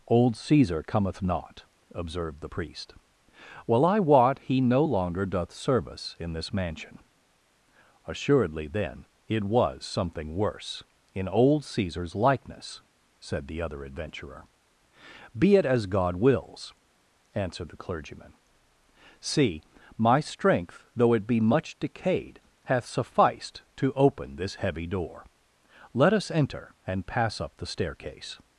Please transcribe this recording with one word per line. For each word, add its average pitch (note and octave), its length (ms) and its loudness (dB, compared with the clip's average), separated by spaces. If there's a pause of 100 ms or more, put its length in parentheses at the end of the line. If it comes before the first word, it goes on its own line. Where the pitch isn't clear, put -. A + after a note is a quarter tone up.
"Old A#2+ 280 6
Caesar F2+ 480 4
cometh G2 380 -2
not," F2+ 440 -2 (280)
observed E2 480 -6
the D#2 80 -10
priest. - 480 -10 (720)
"Well, A#2+ 180 4
I G3 140 4
wot, C#3+ 400 6
he C3 220 0
no B2+ 220 4
longer F#2+ 440 0
doth F2+ 260 -4
service - 680 -4
in E2+ 140 -6
this D#2+ 200 -8
mansion." F2 460 -6 (1040)
"Assuredly, D#2+ 600 0
then, D#2+ 380 -6 (220)
it G#2+ 160 -2
was G2+ 400 0
something D#2+ 500 -6
worse, - 500 -6 (300)
in F#2+ 140 -6
old C3 360 4
Caesar's F2 500 -4
likeness!" - 680 -2 (380)
said D#2 280 -8
the D#2+ 120 -8
other D2+ 240 -8
adventurer. D#2 640 -14 (880)
"Be F#3+ 200 6
it F#3+ 100 4
as B2 220 2
God F2+ 280 0
wills," - 580 0 (600)
answered F2+ 340 -6
the - 140 -18
clergyman. E2+ 500 -12 (880)
"See! G#2 420 0 (320)
my A#2 260 4
strength, - 640 -2 (120)
though A#2 160 6
it G#2+ 140 2
be A#2+ 120 2
much A2+ 400 2
decayed, - 640 -4 (240)
hath B2+ 220 0
sufficed - 760 0 (160)
to C3+ 160 0
open C#2+ 440 0
this F#2 180 -6
heavy F2+ 320 -4
door. F2 400 -6 (680)
Let D#3+ 220 4
us F#3+ 160 -2
enter, D3+ 420 -2 (140)
and F#2 180 -4
pass A2+ 360 -2
up - 180 -10
the F#2+ 80 -10
staircase." - 760 -10 (180)